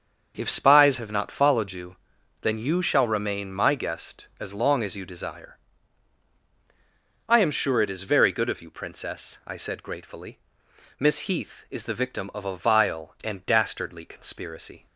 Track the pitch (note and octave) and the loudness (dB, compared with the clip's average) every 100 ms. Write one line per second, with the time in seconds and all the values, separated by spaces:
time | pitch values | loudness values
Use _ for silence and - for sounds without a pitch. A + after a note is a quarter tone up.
0 | _ _ _ - A#2 - C#3 D3 C#3+ C3 | _ _ _ -8 -2 4 8 8 6 2
1 | G#2+ G#2+ - - C#3+ B2 G2 F#2 F2+ - | -2 -4 -4 2 4 4 0 -6 -10 -14
2 | _ _ _ _ A2 A2 B2 F3 F3 D3 | _ _ _ _ -2 0 -2 -2 2 2
3 | A#2+ G#2+ G#2 G2+ G2 F#2+ A#2 C#3+ F2+ E2 | 2 0 0 -4 -6 0 0 2 -4 -6
4 | - - - _ G2+ G2+ B2+ C#3 G#2 G2 | -10 -16 -20 _ -10 0 2 2 0 -6
5 | F2+ F2 F2+ E2 D#2+ - _ _ _ _ | -10 -8 -8 -10 -18 -20 _ _ _ _
6 | _ _ _ _ _ _ _ _ _ _ | _ _ _ _ _ _ _ _ _ _
7 | _ _ - A#3 E3+ - C#3+ B2 G2+ F#2+ | _ _ 2 4 4 0 2 2 2 -2
8 | F#2+ C#3+ G#2+ F2+ A#2+ G2+ E2 - F2 - | 0 4 4 4 -2 -2 -10 -12 -12 -8
9 | F2 F2+ - - - F#2 - F#2 - F2 | -8 -8 -10 -14 -12 -6 -6 -6 -8 -10
10 | - E2+ F#2 B2 _ _ _ _ - _ | -10 -12 -12 -14 _ _ _ _ -20 _
11 | D3 - - F3 G#2 - - B2 A2+ G#2 | 2 2 -2 -4 -4 -14 -10 -8 -6 -4
12 | B2+ - G2 G#2+ F#2+ F#2 A2+ A2 G#2 E2 | -4 -4 -6 -6 -6 0 4 4 4 -2
13 | E2 _ A2+ G2 - A2+ G#2+ - F2+ E2+ | -10 _ -8 -8 2 2 2 -4 -8 -8
14 | E2 - - - E2+ D#2+ - C#2+ _ | -16 -12 -10 -8 -8 -8 -12 -14 _